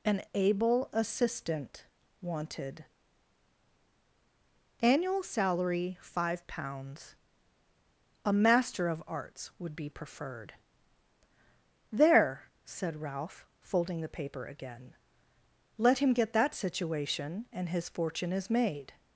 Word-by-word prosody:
An 210 Hz, -2 st, +1 dB
able 220 Hz, +6 st, +3 dB
assistant 225 Hz, -, -2 dB, 0.4 s
wanted. 155 Hz, -3 st, -6 dB, 2.0 s
Annual 345 Hz, +11 st, +4 dB
salary 180 Hz, -, -1 dB
five 175 Hz, 0 st, -3 dB
pounds. 135 Hz, -1 st, -9 dB, 1.1 s
A 205 Hz, -, +3 dB
Master 225 Hz, -3 st, +5 dB
of 165 Hz, -1 st, -3 dB
Arts -, -, -8 dB
would 170 Hz, -4 st, -8 dB
be 150 Hz, -2 st, -7 dB
preferred." -, -, -11 dB, 1.4 s
'There!' 305 Hz, +9 st, +6 dB, 0.2 s
said 165 Hz, -5 st, -6 dB
Ralph, 145 Hz, +2 st, -7 dB
folding 175 Hz, -2 st, -1 dB
the 160 Hz, -, -6 dB
paper 140 Hz, -4 st, -8 dB
again. 130 Hz, -3 st, -13 dB, 0.8 s
'Let 245 Hz, +3 st, +6 dB
him 275 Hz, -2 st, +5 dB
get 230 Hz, -2 st, +1 dB
that 230 Hz, +7 st, +4 dB
situation, 165 Hz, 0 st, -3 dB
and 180 Hz, -1 st, -4 dB
his 175 Hz, 0 st, -2 dB
fortune 170 Hz, +2 st, -3 dB
is 195 Hz, 0 st, -3 dB
made. 220 Hz, -, 0 dB
180 Hz, 100 wpm, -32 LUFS, 155-225 Hz, 2.0 s, There